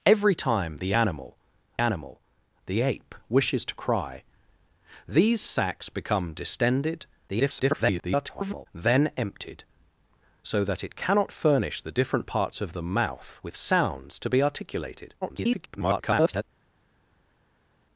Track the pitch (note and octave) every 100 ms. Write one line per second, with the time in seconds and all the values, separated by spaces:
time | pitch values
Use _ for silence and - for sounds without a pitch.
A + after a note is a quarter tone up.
0 | - G#3+ G3+ F#3+ C3+ A2 E2 D2+ F#2 A2+
1 | G#2+ D2+ C2 _ _ _ _ - A#2+ F2+
2 | C#2 - _ _ _ _ - G2+ C3 G#2
3 | _ - _ B2+ C3+ B2 - - - A2
4 | C#2+ C2 _ _ _ _ _ _ _ -
5 | - A2+ A3 A#3 - - F#2+ - - G2+
6 | - G#2 F2 D2+ D2 - A#2+ C3 D3+ E3
7 | - _ _ G2+ C#3 - B2+ - A2+ F2+
8 | F2+ C#3 C3+ - G3 - - E2+ G2+ C3
9 | D3 - G#2 - - - - _ _ _
10 | _ _ _ _ - G#2+ G2 G2+ F#2 -
11 | - G3+ G3 - D3+ C#3 E2 - - F2
12 | C3 B2 - A2 G2 - F#2 F2 E2+ G2+
13 | G2 B1+ - - F2 - - F#3 B2 C2+
14 | C2+ - A2+ B2+ C#3+ - - F#2 C2+ -
15 | - - - - G#3 A#3+ - G#2 F#2 -
16 | - G#2 D#3+ - - _ _ _ _ _
17 | _ _ _ _ _ _ _ _ _